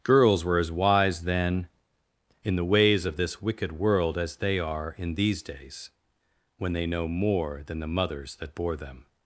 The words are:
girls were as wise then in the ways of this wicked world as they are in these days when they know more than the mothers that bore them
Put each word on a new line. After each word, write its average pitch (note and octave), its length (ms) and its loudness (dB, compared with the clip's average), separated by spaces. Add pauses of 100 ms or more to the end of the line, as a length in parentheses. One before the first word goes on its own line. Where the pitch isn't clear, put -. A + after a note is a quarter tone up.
girls A#2 400 6
were F2 140 2
as E2+ 140 0
wise F#2+ 520 2
then F2+ 440 0 (760)
in G2 120 0
the F2 100 0
ways G#2 400 4
of D2+ 120 -4
this F2 240 -4
wicked G2+ 300 -4
world E2+ 460 0
as E2+ 200 -4
they G2 200 -2
are D#2 400 -4
in F2 160 -4
these G2+ 300 0
days C2+ 480 -16 (680)
when F#2 160 -2
they E2+ 140 -2
know E2+ 200 -2
more E2+ 580 -2
than D#2+ 140 -8
the D#2 80 -6
mothers D#2+ 500 -4
that D2+ 180 -12
bore E2+ 200 -4
them C2+ 300 -14 (200)